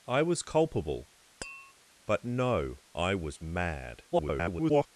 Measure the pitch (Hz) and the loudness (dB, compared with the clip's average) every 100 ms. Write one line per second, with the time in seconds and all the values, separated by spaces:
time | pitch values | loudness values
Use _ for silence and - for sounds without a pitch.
0 | - 127 165 170 - 156 160 110 78 64 | 0 0 2 0 2 2 4 0 -2 -4
1 | - _ _ _ - - - _ _ _ | -8 _ _ _ -16 -16 -20 _ _ _
2 | - - 120 123 127 104 69 62 _ - | -2 -2 0 0 2 2 0 -6 _ 0
3 | 90 98 78 - 80 87 87 73 64 60 | 2 2 -2 -8 -6 -2 -2 -4 -10 -14
4 | - 170 156 76 170 170 160 147 - | -2 0 0 -2 -2 0 2 2 2